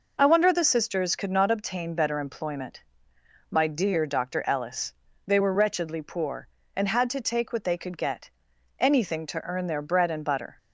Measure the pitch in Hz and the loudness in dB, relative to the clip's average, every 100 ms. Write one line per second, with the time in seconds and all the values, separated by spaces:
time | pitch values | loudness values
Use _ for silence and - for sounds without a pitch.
0 | _ - 285 330 359 339 330 240 220 190 | _ 2 6 6 6 4 2 0 0 -2
1 | 180 - 190 190 196 220 - 185 170 165 | -2 -2 0 2 2 0 -2 -6 -6 0
2 | 151 147 143 - 156 139 131 - _ _ | 0 0 -6 -6 -6 -6 -10 -14 _ _
3 | _ _ _ _ _ 160 160 151 196 175 | _ _ _ _ _ 0 0 0 0 0
4 | 151 139 127 160 - 135 120 - - _ | 0 -2 -2 -2 0 -2 -2 -8 -10 _
5 | _ _ - 202 196 185 214 - 165 160 | _ _ 0 2 2 2 2 0 -4 -6
6 | 147 180 151 123 - _ _ - 196 220 | -6 -4 -4 -4 -12 _ _ -4 0 0
7 | 247 277 - 233 233 233 190 175 180 175 | 0 -2 -2 -2 -2 -4 -2 -2 -4 -4
8 | 147 123 - _ _ _ _ _ 269 285 | -4 -4 -12 _ _ _ _ _ 4 4
9 | 202 160 160 165 - 180 180 151 147 180 | 2 -4 -4 -6 -4 -4 -2 -4 0 2
10 | 175 156 151 135 113 - _ | 2 0 -2 -2 -4 -16 _